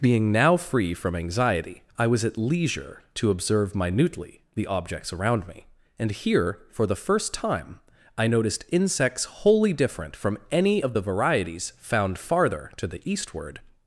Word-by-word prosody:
Being 115 Hz, -5 st, +4 dB
now 155 Hz, +11 st, +7 dB
free 125 Hz, -, -1 dB
from 90 Hz, 0 st, -3 dB
anxiety 85 Hz, +1 st, -1 dB
I 115 Hz, -, +2 dB
was 115 Hz, -1 st, +2 dB
at 115 Hz, -, -2 dB
leisure 155 Hz, +9 st, -2 dB
to 115 Hz, -2 st, +1 dB
observe 100 Hz, +1 st, +1 dB
minutely 105 Hz, -, -1 dB
the 105 Hz, -, -2 dB
objects 90 Hz, -3 st, -5 dB
around 100 Hz, +1 st, 0 dB
me; 85 Hz, -, -19 dB, 0.3 s
and 110 Hz, -, -1 dB
here, 100 Hz, -, 0 dB
for -, -, 0 dB
the -, -, 0 dB
first -, -, 0 dB
time, -, -, -4 dB, 0.4 s
I 110 Hz, -, +2 dB
noticed 115 Hz, -2 st, +1 dB
insects 175 Hz, -9 st, +2 dB
wholly 215 Hz, -1 st, +4 dB
different 140 Hz, -7 st, -2 dB
from 105 Hz, 0 st, -3 dB
any 195 Hz, +5 st, +3 dB
of 125 Hz, -7 st, -2 dB
the 110 Hz, -, +1 dB
varieties 90 Hz, -3 st, 0 dB
found 95 Hz, -3 st, -1 dB
farther -, -, 0 dB
to -, -, -5 dB
the -, -, -12 dB
eastward. -, -, -6 dB
110 Hz, 160 wpm, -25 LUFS, 95-135 Hz, 0.4 s, now